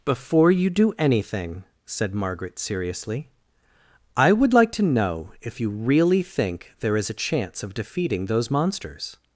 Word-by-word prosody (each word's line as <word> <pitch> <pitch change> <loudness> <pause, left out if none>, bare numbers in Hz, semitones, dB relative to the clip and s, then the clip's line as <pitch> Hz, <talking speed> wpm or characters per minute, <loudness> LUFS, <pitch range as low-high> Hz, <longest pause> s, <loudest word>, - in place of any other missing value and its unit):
"Before 145 +5 +3
you 185 +1 +3
do 210 +2 +3
anything," 105 - -1 0.2
said 105 -3 -4
Margaret 95 -3 -6
seriously, 105 +8 -5 0.9
"I 190 - +7
would 260 +4 +3
like 230 -2 +6
to 200 -7 +1
know 95 -6 -1
if 120 +2 -10
you 110 - -1
really 150 - +3
think 95 - -5
there 105 -2 0
is 105 - -2
a - - -9
chance - - -3
of 100 -2 -10
defeating 110 - -4
those 115 +4 -1
monsters." 160 +8 -3
115 Hz, 155 wpm, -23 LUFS, -, 0.9 s, I